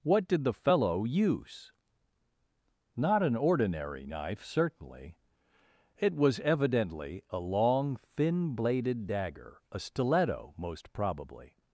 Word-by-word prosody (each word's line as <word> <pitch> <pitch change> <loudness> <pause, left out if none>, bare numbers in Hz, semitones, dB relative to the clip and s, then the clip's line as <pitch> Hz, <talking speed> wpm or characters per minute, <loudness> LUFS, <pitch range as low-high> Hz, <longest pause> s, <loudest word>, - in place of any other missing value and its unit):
"What 190 +5 +4
did 170 -7 +1
the 125 - +2
fellow 95 0 +3
use?" 205 - -1 1.2
"Not 210 0 +3
an 155 -10 +2
ordinary 85 - 0
knife, 80 +8 -7
certainly. 70 - -4 0.8
It 205 -3 +2
was 145 -4 +4
evidently 110 - 0
a 90 - -5
long, 120 +9 +1
thin 155 +4 -1
bladed 120 -1 -1
dagger 95 -6 -6
a - - -6
stiletto, - - 0
most 85 -1 -10
probably. - - -6
120 Hz, 115 wpm, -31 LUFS, -, 1.2 s, What